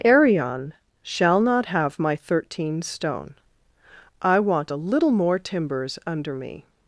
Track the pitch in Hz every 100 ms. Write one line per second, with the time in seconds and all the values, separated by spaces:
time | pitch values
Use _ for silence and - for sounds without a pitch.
0 | 233 269 294 190 123 127 139 - _ _
1 | - - 175 190 233 247 214 175 147 -
2 | 156 151 - 165 - - 156 156 - -
3 | 156 110 71 - _ _ _ _ _ -
4 | _ _ 185 190 202 165 147 143 170 277
5 | 320 220 175 185 185 185 151 131 131 -
6 | - 160 147 135 131 - _ _